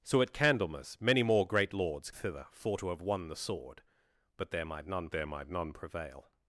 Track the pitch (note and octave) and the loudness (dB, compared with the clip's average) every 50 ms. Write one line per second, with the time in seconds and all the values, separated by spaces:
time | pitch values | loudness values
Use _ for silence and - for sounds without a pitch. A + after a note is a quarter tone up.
0 | _ - - C3 B2+ - - - D3 D3+ C#3 A2+ G2 D#2+ D2+ C#2 C2+ - - _ | _ 4 4 4 4 4 2 4 4 4 6 4 2 -2 -2 -8 -10 -14 -12 _
1 | G#2+ A#2+ C3 B2+ A#2+ A2+ A2 G#2 F#2 F2+ G#2+ G#2 G2+ F#2+ - G2 F#2 E2 D2 D2 | 2 4 6 6 6 6 6 6 6 4 4 2 2 2 2 0 0 0 0 -4
2 | - - - - - G2+ D#2 C#2+ C#2 - - - - A2+ G2 F#2 G2 F2+ F2 D2+ | -8 -12 -10 -6 -6 -4 -4 -6 -12 -14 -18 -6 -4 -2 -2 -2 -2 -4 -4 -4
3 | F2 G2 G2+ F#2+ F2 D#2+ D#2 - - - G2+ D#2+ B1 C2 - - _ _ _ _ | -2 -2 -2 -2 -2 -8 -8 -8 -6 -6 -6 -6 -8 -14 -16 -20 _ _ _ _
4 | _ _ _ _ _ _ _ - - - - E2+ D#2+ D#2+ D#2 D#2 D#2 E2+ G2 F2+ | _ _ _ _ _ _ _ -10 -8 -4 -4 -4 -4 -4 -6 -8 -6 -4 -4 -4
5 | E2+ D#2+ D#2+ D#2+ D#2 D2+ D2 C#2+ C#2+ D2 F2+ F2 E2+ D#2 D2 - - D#2+ - E2+ | -4 -4 -4 -4 -4 -4 -6 -8 -8 -6 -4 -4 -4 -4 -6 -10 -14 -10 -8 -8
6 | D#2+ C#2 C2 C2+ - _ _ _ _ | -8 -8 -12 -16 -20 _ _ _ _